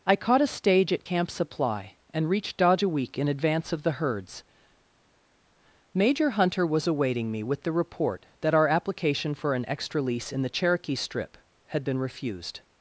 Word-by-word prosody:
I 195 Hz, 0 st, +6 dB
caught 250 Hz, +6 st, +4 dB
a 290 Hz, -, +5 dB
stage 190 Hz, -6 st, +3 dB
at 180 Hz, -, -1 dB
Camp 175 Hz, -1 st, -1 dB
Supply 105 Hz, -, -3 dB, 0.2 s
and 160 Hz, 0 st, 0 dB
reached 195 Hz, +2 st, -1 dB
Dodge 185 Hz, +2 st, +5 dB
a -, -, +3 dB
week 135 Hz, -6 st, -3 dB
in 140 Hz, -, +1 dB
advance 155 Hz, +4 st, 0 dB
of 155 Hz, -3 st, -3 dB
the 160 Hz, -5 st, 0 dB
herds. 110 Hz, -, -4 dB, 1.5 s
Major 275 Hz, -, +3 dB
Hunter 185 Hz, -5 st, +2 dB
was 155 Hz, -1 st, +1 dB
awaiting 130 Hz, -8 st, 0 dB
me 110 Hz, -1 st, -4 dB
with 140 Hz, +6 st, -3 dB
the 165 Hz, -, -1 dB
report 170 Hz, -1 st, -2 dB, 0.2 s
that 155 Hz, 0 st, +2 dB
our 155 Hz, -1 st, +7 dB
application 160 Hz, -3 st, 0 dB
for 145 Hz, -1 st, -1 dB
an 125 Hz, -2 st, -3 dB
extra 150 Hz, +2 st, -3 dB
lease 125 Hz, 0 st, -3 dB
in 135 Hz, 0 st, -2 dB
the 130 Hz, -, -2 dB
Cherokee 175 Hz, -4 st, +1 dB
Strip 125 Hz, -, -5 dB, 0.3 s
had 155 Hz, -, -3 dB
been 130 Hz, -1 st, -2 dB
refused. 125 Hz, -, -6 dB
155 Hz, 185 wpm, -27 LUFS, 135-180 Hz, 1.5 s, our